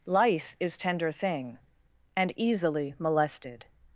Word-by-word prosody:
Life 190 -3 +3
is 175 -1 +1
tender 175 -3 0
thing, 150 -8 -4 0.6
and 185 -2 +2
easily 165 -11 +1
molested. 150 -6 0
165 Hz, 105 wpm, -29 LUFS, 150-185 Hz, 0.6 s, Life